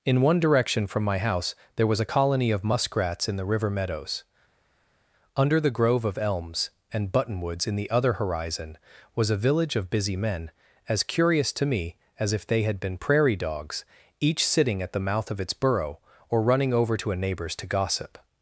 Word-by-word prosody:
In 130 -1 +4
one 160 +6 +5
direction 130 -9 +3
from 105 +2 -2
my 100 -2 0
house 95 -4 -1 0.2
there 115 - +3
was 110 0 +2
a 115 - -1
colony 135 -4 +3
of 105 -2 -1
muskrats 110 -5 0
in 105 - -2
the 95 - -4
river 110 +1 0
meadows; 95 -2 -4 1.1
under 145 +4 +4
the 150 -2 +2
grove 120 +1 +2
of 105 -4 -2
elms 85 -6 -2 0.2
and 105 -4 -4
buttonwoods 90 -8 -1
in 105 - -2
the 105 - -4
other 120 +1 +3
horizon 80 -4 -4 0.4
was 110 -2 +2
a 110 - +2
village 145 +5 +2
of 95 -5 -2
busy 100 -2 -1
men, 95 -6 -3 0.4
as 110 -3 +2
curious 165 -4 +3
to 140 - -1
me 100 -12 -2 0.2
as 110 -1 0
if 110 - -2
they 115 -1 +1
had 105 -3 -2
been 95 -2 -4
prairie 145 0 +4
dogs, 75 -3 -5 0.3
each 155 +2 +3
sitting 120 - +3
at 90 - -7
the 95 -1 -3
mouth 105 +2 -1
of 105 - -5
its 95 -2 -2
burrow, 130 -7 0 0.3
or 115 -1 +3
running 130 +3 +3
over 115 -1 +2
to 110 - -2
a 95 - -2
neighbor's 95 -3 -4
to - - -8
gossip. 95 -3 -1
110 Hz, 195 wpm, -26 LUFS, 95-125 Hz, 1.1 s, one